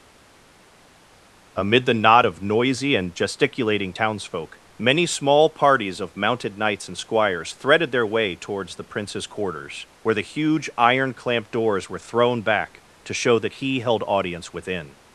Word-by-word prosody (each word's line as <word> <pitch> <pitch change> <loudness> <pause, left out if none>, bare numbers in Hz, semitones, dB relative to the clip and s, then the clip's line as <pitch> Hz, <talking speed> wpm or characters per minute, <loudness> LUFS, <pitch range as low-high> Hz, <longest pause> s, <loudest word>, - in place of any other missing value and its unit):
Amid 120 +6 +3
the - - +4
knot 110 +2 +7
of 90 -1 -4
noisy 125 +7 +1
and 90 -3 -3
gesticulating 100 -4 -1
townsfolk, 110 +1 -5 0.2
many 155 +8 +4
small 145 0 +4
parties 135 - +2
of - - -9
mounted 105 0 -2
knights 105 -2 -2
and 90 - -13
squires 100 -6 -1
threaded 155 +4 +3
their 120 -3 +1
way 110 -5 -1
towards 95 -1 -8
the - - -14
prince's 105 -4 -7
quarters, - - -8 0.2
where 110 - +1
the 105 - 0
huge 155 - -2
iron 125 +2 +4
clamped 115 -2 -3
doors 115 -6 -1
were - - -10
thrown 120 0 +1
back - - -1 0.2
to - - -10
show 120 -2 +3
that - - -6
he 135 -1 -3
held 115 -2 0
audience 90 -3 -3
within. 85 -5 -8
110 Hz, 155 wpm, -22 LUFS, 100-130 Hz, 0.2 s, knot